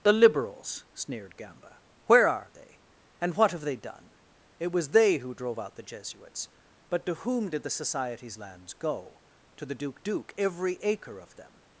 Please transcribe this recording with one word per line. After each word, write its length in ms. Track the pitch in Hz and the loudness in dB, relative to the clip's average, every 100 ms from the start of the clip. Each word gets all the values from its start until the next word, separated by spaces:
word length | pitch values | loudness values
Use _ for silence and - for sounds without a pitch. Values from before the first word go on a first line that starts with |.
"The 100 | 208 | 4
liberals!" 720 | 220 226 151 110 - - - - | 8 8 8 -4 -8 -12 -12 -14
sneered 400 | - - 117 95 | -14 -8 -8 -10
Gamba. 460 | - 104 - - - _ _ | -16 -18 -18 -20 -20 _ _
"Where 220 | - 240 190 | 6 8 8
are 220 | 113 101 | 2 -6
they? 260 | - - - _ _ _ _ | -20 -20 -20 _ _ _ _
And 160 | 175 160 | -4 4
what 140 | 214 | 2
have 100 | 170 | 2
they 140 | 147 | -4
done? 420 | 123 113 - - - _ _ _ _ | -6 -8 -14 -20 -20 _ _ _ _
It 140 | 175 | -2
was 180 | 175 143 | -2 4
they 300 | 208 220 156 | 6 6 2
who 160 | 127 | -2
drove 240 | 123 123 113 | -6 -6 -6
out 160 | 101 | -8
the 80 | - | -12
Jesuits; 680 | 107 110 98 104 101 - - - - - - | -14 -12 -12 -14 -14 -12 -12 -16 -20 -20 -4
but 160 | 175 | -4
to 80 | - | -2
whom 360 | 160 233 247 202 | -4 -2 -2 -2
did 100 | 151 | -4
the 80 | 139 | -4
Society's 720 | - 143 143 127 117 120 101 | -6 -4 -4 -4 -6 -12 -14
lands 340 | 101 90 90 | -14 -16 -18
go? 480 | - 160 117 90 - _ _ _ - | -6 -4 -4 -8 -20 _ _ _ -14
To 80 | |
the 100 | 135 | -10
Duke 260 | 131 143 - | -6 -6 -6
Duke, 320 | 202 190 - - | -4 -4 -6 -2
every 420 | 196 175 185 180 | -2 0 -4 -2
acre 380 | 208 214 - 101 | -2 -2 -6 -14
of 160 | 87 | -16
them! 260 | - - - _ _ | -20 -20 -20 _ _